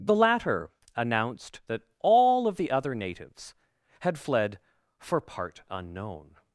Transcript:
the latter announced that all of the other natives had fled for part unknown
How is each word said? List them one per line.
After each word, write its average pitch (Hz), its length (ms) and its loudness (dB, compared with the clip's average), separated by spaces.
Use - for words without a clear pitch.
the 208 120 4
latter 208 560 2
announced 117 720 -2
that 113 140 -6
all 247 480 4
of 196 140 -4
the 180 120 -2
other 135 240 -2
natives 90 600 -10
had 175 180 -2
fled 107 400 0
for - 220 -2
part - 480 -10
unknown 87 680 -10